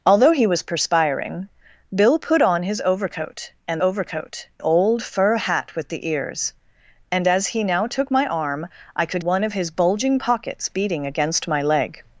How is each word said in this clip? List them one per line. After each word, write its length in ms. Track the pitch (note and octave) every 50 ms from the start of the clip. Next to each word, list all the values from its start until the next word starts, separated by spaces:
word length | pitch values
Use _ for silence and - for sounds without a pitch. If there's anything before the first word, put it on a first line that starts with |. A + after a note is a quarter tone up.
| _
Although 280 | F3+ G3+ G#3 B3 D#4
he 160 | E4+ C#4+ A#3
was 160 | G3+ F3+ E3 -
perspiring, 840 | - F3 D3+ - - F3 E3 D#3+ D3+ C#3 C3+ - D#3 D#3+ E3+ F#3+ G3+ _ _ _ - - _ _ _ F#3+
Bill 240 | F#3 G3+ A3+ D4+
put 240 | D#4+ - - D#4 D#4+
on 220 | C#4 G3 F3 E3+ F3
his 180 | F#3 G#3+ G#3
overcoat 680 | - F#3 F#3 F#3+ G#3 F3+ - E3+ D#3 - - - - - _ _ _
and 140 | - E3
overcoat 680 | D#3+ F3+ F#3 F#3+ G#3 F3 - - D#3 - - - - - _ _ _
old 420 | - D#3+ D#3+ E3+ F#3 G#3+ A#3 A#3+
fur 360 | - - - G3 F#3+ G#3 A3+
hat 400 | G#3+ - F#3+ F3 D3 - - -
with 100 | E3 D3
the 180 | _ E3 - - E3
ears, 440 | D#3 C#3+ C3 - - - - - - _ _ _ _ _ _ - _ _ _ _
and 160 | F3+ F#3 F3
as 220 | F3+ F3+ F#3+ G3
he 160 | - - A3+
now 240 | G#3+ F#3+ F3 F3 G#3
took 240 | G3 - - C#4 -
my 160 | C4 C4 C#4
arm 400 | - E3 D#3+ D#3 C#3+ C#3+ D3 E3 F#3 - - - - _
I 80 | - E3+
could 180 | D#3+ - F3+
one 240 | E3 F3 F3+ F#3+ G#3
of 80 | A3
his 180 | G#3 G3+ F3 E3
bulging 480 | D#3+ - F3 F3+ G3+ G#3 C4 C4+ C4+ C4
pockets 500 | - - B3 A3+ - - - _ - -
beating 380 | _ F#3+ G3+ G#3 F#3 D3 C#3+
against 400 | C#3 - - D3 D#3 E3 - -
my 160 | E3+ D3+ D3
leg. 400 | C#3+ D3 D#3 D3 B2 F#2+ D#2+ - - - _ -